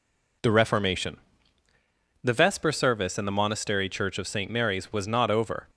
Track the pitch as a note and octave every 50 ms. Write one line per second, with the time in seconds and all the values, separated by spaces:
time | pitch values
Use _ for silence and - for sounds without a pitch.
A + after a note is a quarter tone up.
0 | _ _ _ _ _ _ _ _ - A#2 G#2+ A2 A2 - - G#2+ G2+ F#2+ F2+ -
1 | - E2+ - - _ _ _ _ _ _ _ _ _ _ _ _ _ _ _ _
2 | _ _ _ _ - B2 A#2 - E3 G3 - - - D#3+ C#3+ - - C3 A#2+ G#2+
3 | F#2+ F2+ - - G2+ G2+ G2 G2+ G#2 G#2 G#2+ - - - G#2 G2 F#2+ F#2+ - -
4 | G#2 F#2+ - - F#2 - - G#2+ G2 F#2+ G#2+ A#2+ A#2+ A2 F#2+ F#2+ - - - G#2+
5 | F#2+ G#2 A2+ B2 A#2+ G#2 G#2 A2+ A2+ - - - - _ _